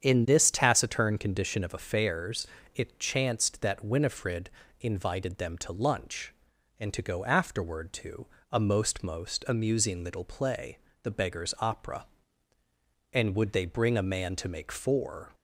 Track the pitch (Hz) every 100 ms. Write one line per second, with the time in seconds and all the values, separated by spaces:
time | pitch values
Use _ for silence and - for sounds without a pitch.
0 | 135 127 117 156 - - 127 120 120 -
1 | 110 104 104 98 92 107 87 - - 107
2 | 107 82 90 120 - - - - 127 _
3 | - 135 131 113 - - 104 101 104 131
4 | 147 - 92 87 95 - - _ 120 101
5 | 92 92 92 90 87 85 - 90 139 120
6 | - - - _ _ _ _ _ 104 -
7 | - 90 113 160 - - 85 80 80 -
8 | 87 - - - _ 113 104 104 107 -
9 | 90 80 90 - - 117 110 113 107 90
10 | 87 92 90 - 135 117 - - _ _
11 | 120 104 92 85 85 - 113 107 - -
12 | - _ _ _ _ _ _ _ _ _
13 | _ 131 107 95 107 - 87 - 117 117
14 | 95 95 92 95 92 80 - - - 139
15 | 67 - - _